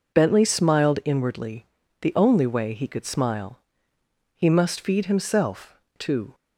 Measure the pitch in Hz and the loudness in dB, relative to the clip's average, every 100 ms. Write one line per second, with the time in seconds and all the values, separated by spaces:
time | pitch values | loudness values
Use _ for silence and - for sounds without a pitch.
0 | _ - 160 208 220 - 165 151 147 147 | _ 2 4 4 2 0 2 4 2 0
1 | - 139 127 - 113 110 _ _ _ _ | -2 -2 -4 -6 -10 -12 _ _ _ _
2 | 156 - 220 220 123 117 110 107 131 - | -2 2 4 4 2 -2 -4 -6 -8 -8
3 | - - 123 107 95 - _ _ _ _ | -6 -2 -2 -2 -8 -16 _ _ _ _
4 | _ _ _ _ 170 170 175 - - 196 | _ _ _ _ 2 4 0 -4 -4 -4
5 | 196 196 - 214 135 95 - _ _ _ | 0 -4 0 -2 -2 -6 -20 _ _ _
6 | - 131 110 _ _ | -4 -4 -4 _ _